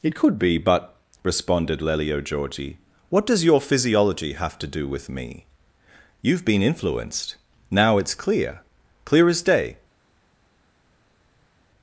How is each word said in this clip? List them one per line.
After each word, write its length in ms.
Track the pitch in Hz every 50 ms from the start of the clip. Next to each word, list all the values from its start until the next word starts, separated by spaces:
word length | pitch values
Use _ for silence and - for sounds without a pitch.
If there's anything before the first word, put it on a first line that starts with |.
| -
"It 120 | 160 156
could 240 | - - 294 165 104
be. 180 | 92 90 85
But," 380 | 78 - 98 90 85 - - _ _ _ _ _ _ -
responded 580 | 92 87 - - - 90 85 82 76 80 71
Lelio 400 | 78 80 78 76 76 76 73 73
Giorgi, 560 | 71 - 76 71 71 69 - - 69 69 76 - _ _ _ _ _ _
"what 160 | 175 196 208
does 180 | 247 240 190 160
your 160 | 165 156 135
physiology 760 | - - 143 131 120 123 107 104 104 101 90 - 82 76 71
have 240 | 80 90 78 - -
to 80 | 78
do 200 | 71 73 78 71
with 220 | 69 71 69 - -
me?" 360 | 65 65 62 58 62 - _ _ _ _ _ _ _ _ _ _ - - - _ _ _
"You've 240 | - 113 175 180 -
been 180 | 113 107 98 98
influenced; 720 | 127 165 - - 87 65 58 57 - - - - - - _ _ _ _ _ _ _
now 280 | 92 98 107 113 110
it's 180 | 101 92 - -
clear, 460 | - - 190 220 160 76 62 76 95 _ _ _ _ _ _ _ _ _
clear 240 | - 143 156 170
as 140 | 175 170 170
day." 380 | - 190 175 117 76 58 - - _ _ _ _ _ _ _ _ _ _ _ _ _ _ _ _ _ _ _ _ _ _ _ _ _ _ _ _ _ _ _ _ _ _ _ _ _ _ _ _